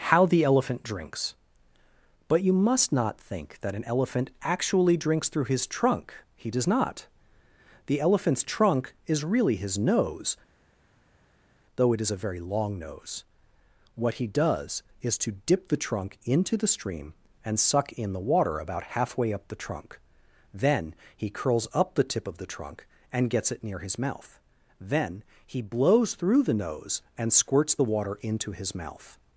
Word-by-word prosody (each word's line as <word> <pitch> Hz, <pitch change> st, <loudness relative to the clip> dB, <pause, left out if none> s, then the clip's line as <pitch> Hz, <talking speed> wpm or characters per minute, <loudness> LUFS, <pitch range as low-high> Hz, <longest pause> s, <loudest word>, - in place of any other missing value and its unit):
How 170 Hz, +3 st, +8 dB
the 175 Hz, -3 st, +5 dB
Elephant 135 Hz, -3 st, +3 dB
Drinks 100 Hz, -9 st, -6 dB, 0.9 s
But 165 Hz, +4 st, +3 dB
you 185 Hz, -1 st, +4 dB
must 235 Hz, +6 st, +4 dB
not 120 Hz, -7 st, 0 dB
think 80 Hz, -6 st, -11 dB
that 100 Hz, -1 st, -5 dB
an 110 Hz, -, -6 dB
elephant 125 Hz, +2 st, -1 dB
actually 180 Hz, 0 st, +3 dB
drinks 160 Hz, 0 st, +1 dB
through 150 Hz, -3 st, -2 dB
his 130 Hz, -1 st, 0 dB
trunk! -, -, 0 dB, 0.2 s
He 115 Hz, -, -8 dB
does 125 Hz, +1 st, -1 dB
not! -, -, 0 dB, 0.8 s
The 145 Hz, +1 st, 0 dB
elephant's 175 Hz, -4 st, +3 dB
trunk 185 Hz, -12 st, +1 dB
is 155 Hz, -1 st, 0 dB
really 215 Hz, -, +3 dB
his 100 Hz, +1 st, -3 dB
nose, 105 Hz, -, +1 dB, 1.4 s
though 125 Hz, -1 st, +4 dB
it 110 Hz, -, -4 dB
is 110 Hz, -1 st, +1 dB
a 105 Hz, -, -3 dB
very 90 Hz, -3 st, -6 dB
long 100 Hz, +2 st, -3 dB
nose. 80 Hz, -, -10 dB, 0.7 s
What 115 Hz, 0 st, -1 dB
he 125 Hz, -, -4 dB
does 100 Hz, -, 0 dB, 0.2 s
is 120 Hz, -5 st, 0 dB
to 100 Hz, -4 st, -3 dB
dip 185 Hz, +1 st, +2 dB
the 150 Hz, -, +2 dB
trunk 100 Hz, -8 st, -5 dB
into 175 Hz, -, +2 dB
the 215 Hz, 0 st, -1 dB
stream 80 Hz, -, -1 dB, 0.3 s
and 110 Hz, -1 st, -3 dB
suck 140 Hz, +6 st, +4 dB
in 105 Hz, -5 st, -5 dB
the 95 Hz, -, -6 dB
water -, -, +2 dB
about -, -, -7 dB
halfway 120 Hz, -2 st, -1 dB
up 100 Hz, -, -8 dB
the -, -, -11 dB
trunk; -, -, -11 dB, 0.5 s
then 105 Hz, -, +1 dB, 0.2 s
he 105 Hz, -, -5 dB
curls 115 Hz, -1 st, 0 dB
up -, -, +1 dB
the -, -, +3 dB
tip -, -, -5 dB
of -, -, -9 dB
the -, -, -9 dB
trunk -, -, -12 dB, 0.3 s
and 125 Hz, -2 st, +1 dB
gets 120 Hz, +1 st, +1 dB
it 115 Hz, -, -10 dB
near 100 Hz, -4 st, -7 dB
his 95 Hz, 0 st, -4 dB
mouth; -, -, -7 dB, 0.4 s
then 95 Hz, +5 st, -2 dB, 0.2 s
he 130 Hz, -2 st, -6 dB
blows 180 Hz, -, +3 dB
through 225 Hz, +11 st, +4 dB
the 235 Hz, -, +1 dB
nose, 100 Hz, -7 st, -3 dB, 0.2 s
and 115 Hz, -1 st, -2 dB
squirts 150 Hz, +6 st, +6 dB
the 140 Hz, -, +2 dB
water 105 Hz, -2 st, -2 dB
into 110 Hz, -1 st, -3 dB
his 95 Hz, +1 st, -6 dB
mouth. 80 Hz, -5 st, -12 dB
120 Hz, 170 wpm, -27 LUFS, 105-155 Hz, 1.4 s, How